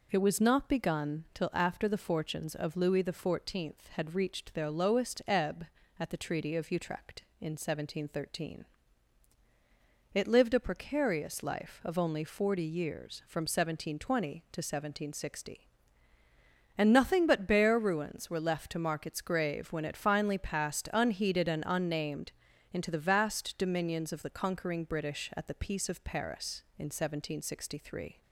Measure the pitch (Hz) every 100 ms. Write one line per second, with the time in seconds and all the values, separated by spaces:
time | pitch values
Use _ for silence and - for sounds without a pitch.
0 | _ 196 196 196 220 277 - 269 185 156
1 | 147 156 - - 180 - 180 - 214 202
2 | - 165 156 156 156 - 170 180 180 190
3 | 180 170 185 165 - 196 156 - - -
4 | 160 175 190 - - - 151 156 185 240
5 | 247 - - 196 151 170 165 _ _ -
6 | 170 170 - 165 147 165 151 175 - -
7 | - - _ _ 156 151 - 151 147 160
8 | 147 147 139 - 165 - - _ _ _
9 | _ _ _ _ _ _ _ _ _ _
10 | _ 190 208 233 240 247 - - - 294
11 | 269 160 160 - 147 - - - 175 170
12 | 170 156 156 - 202 190 160 165 160 -
13 | 64 - - 170 156 - 165 160 165 151
14 | - 262 156 160 _ - - 147 151 147
15 | 147 147 147 - - - _ _ _ _
16 | _ _ _ _ _ _ _ - 214 247
17 | 247 370 330 277 185 208 214 233 214 160
18 | 147 - - 165 160 156 - 170 165 156
19 | 156 - - 170 151 143 - 165 156 -
20 | 214 202 208 196 - 156 151 - - 220
21 | 240 190 208 180 170 156 - 180 175 160
22 | 151 143 165 _ _ _ _ 180 175 160
23 | 160 196 214 - - - 185 180 170 160
24 | 156 147 147 - 190 185 180 170 165 156
25 | 151 147 - - - 165 - 196 - 175
26 | - 156 80 - - - _ - 147 -
27 | 151 147 - 156 - 147 - 147 - -
28 | 78 - _